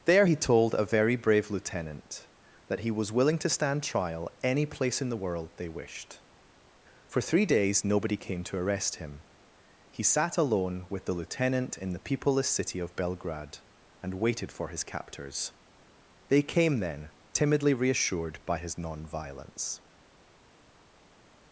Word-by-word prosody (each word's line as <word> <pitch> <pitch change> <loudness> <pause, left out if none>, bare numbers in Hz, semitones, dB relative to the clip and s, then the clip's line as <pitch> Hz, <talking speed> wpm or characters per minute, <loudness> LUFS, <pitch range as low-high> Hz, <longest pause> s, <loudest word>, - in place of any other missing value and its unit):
There 195 +4 +9
he 170 -6 +5
told 115 -6 +5
a 105 - +2
very 110 +3 +4
brave 110 -2 +3
lieutenant 85 -6 -7 0.4
that - - -2
he 115 +1 -2
was 110 -1 -2
willing 135 +8 +4
to 170 - 0
stand 145 -2 +1
trial 85 -9 -2
any 130 +4 +2
place 130 -3 -1
in 130 - -2
the 115 -2 -3
world 85 -3 -6
they 90 - -7
wished. 80 - -12 0.9
For - - 0
three 180 +6 +3
days 100 - +4
nobody 105 +1 +1
came 90 -3 -6
to 95 - -5
arrest 100 +2 0
him. 75 -3 -12 0.7
He - - -7
sat 155 +4 +4
alone 95 - +1
with 95 0 -7
the - - -1
lieutenant 130 +9 -2
in 95 -1 -5
the 90 - -10
peopleless 135 0 +1
city - - 0
of 90 -1 -6
Belgrade 90 -5 -5 0.4
and 95 0 -6
waited 115 +2 0
for - - -7
his - - -4
captors. 70 0 -6 0.7
They 140 +1 +5
came 160 -3 +3
then, 75 -5 -6 0.2
timidly 145 -1 +4
reassured 105 - +1
by 85 - -1
his 85 0 -6
non 80 -2 -8
violence. 75 -4 -7
105 Hz, 155 wpm, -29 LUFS, 85-130 Hz, 0.9 s, There